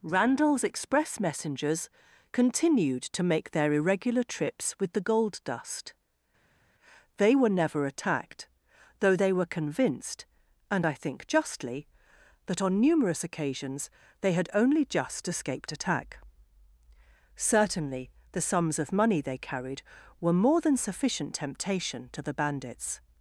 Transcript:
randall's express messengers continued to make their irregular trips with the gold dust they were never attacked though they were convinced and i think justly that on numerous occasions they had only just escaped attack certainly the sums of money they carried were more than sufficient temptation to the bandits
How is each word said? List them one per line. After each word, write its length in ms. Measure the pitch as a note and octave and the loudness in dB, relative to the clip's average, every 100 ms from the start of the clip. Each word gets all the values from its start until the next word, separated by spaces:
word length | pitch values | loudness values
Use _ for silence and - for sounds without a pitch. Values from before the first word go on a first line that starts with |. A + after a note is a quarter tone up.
randall's 600 | D#3+ F#3 A#3 C4+ D4+ C#4 | 0 2 4 4 4 2
express 560 | F#3+ - - C#4 D#4 - | 0 -4 0 0 0 -2
messengers 680 | F3+ - D#3 C#3 D3 E3 - _ _ _ _ | -2 -2 -6 -2 -2 -2 -4 _ _ _ _
continued 720 | - B3 - E4+ C#4 D3 B2+ | 2 2 4 4 4 4 0
to 180 | - - | -6 -2
make 300 | F3 D#3 - | 0 0 0
their 200 | E3 D3+ | 0 2
irregular 520 | D3 D#3+ G3 A#3+ A#3+ | 2 2 0 0 -2
trips 520 | B3 - D#3+ - - - | -2 -4 -4 -4 -8 -4
with 140 | F#3+ | -4
the 80 | G#3+ | -2
gold 420 | F3+ A3 A3 - | 0 0 0 -4
dust 500 | - B2 - - - _ _ _ _ _ _ _ _ _ _ - _ - | -8 -8 -8 -12 -14 _ _ _ _ _ _ _ _ _ _ -20 _ 2
they 160 | G#3 | 4
were 160 | C#4 A#3 | 6 4
never 340 | F#3 D#3 D3+ | 4 2 0
attacked 640 | C#3 - G3+ D3 - - - _ _ _ - _ | -2 -2 -2 -2 -4 -18 -20 _ _ _ -20 _
though 140 | G3+ | 2
they 180 | F#3 G3 | 4 2
were 260 | F#3 F3+ - | 2 0 -2
convinced 680 | D3+ D3+ B3 B2 - - - _ _ _ _ | -4 2 2 0 -8 -14 -16 _ _ _ _
and 160 | G3 | 0
i 80 | E3+ | 0
think 340 | C#3 E3 - - | -2 -8 -8 0
justly 640 | D#4 D4+ - - C3 - _ _ _ - _ - | 0 0 -10 -8 -8 -12 _ _ _ -20 _ -6
that 160 | F3+ | -2
on 200 | F#3+ F#3+ | 0 4
numerous 420 | C4+ E4 G#3 D#3 | 4 4 2 0
occasions 680 | E3+ - C#3+ C3 C3+ C#3 - _ - _ | -6 -4 -4 -4 -8 -8 -10 _ -20 _
they 120 | G3 | 0
had 160 | E3+ F3+ | 0 0
only 320 | G#3 B3 D4+ | 2 4 4
just 420 | C#4 E3 B2+ - - | 2 -2 -2 -6 -6
escaped 440 | - - C3 - | -6 -6 -6 -8
attack 480 | D3+ - C#3+ - - - _ _ _ - _ - - - _ _ | -8 -2 -2 -4 -18 -20 _ _ _ -20 _ -20 -20 -20 _ _
certainly 760 | - - G#3+ G#3 F#3 C#3+ C3 B2+ - _ | -6 2 2 2 -2 -4 -6 -10 -18 _
the 80 | F3+ | -6
sums 360 | - F#3 E3 D#3 | 0 2 2 0
of 160 | D3 | 0
money 300 | G3 A3+ F3 | 2 2 2
they 160 | C3+ C3 | -2 -8
carried 420 | - C3+ B2+ C#3 - - - - | -6 -6 -6 -10 -14 -20 -20 -4
were 120 | E3+ | 0
more 280 | F3+ A#3 E4 | 4 4 4
than 160 | D#4+ C4+ | 2 0
sufficient 560 | - - B3+ - D3 | -2 -2 -2 -2 -6
temptation 760 | - C#3+ C3+ F#3+ F#3+ - A#2+ B2+ | -6 -8 -6 -4 -4 -4 -10 -10
to 80 | - | -10
the 140 | D3 | -8
bandits 680 | C#3 D3 C#3+ B2+ - - - _ _ | -2 -2 -2 -8 -10 -10 -10 _ _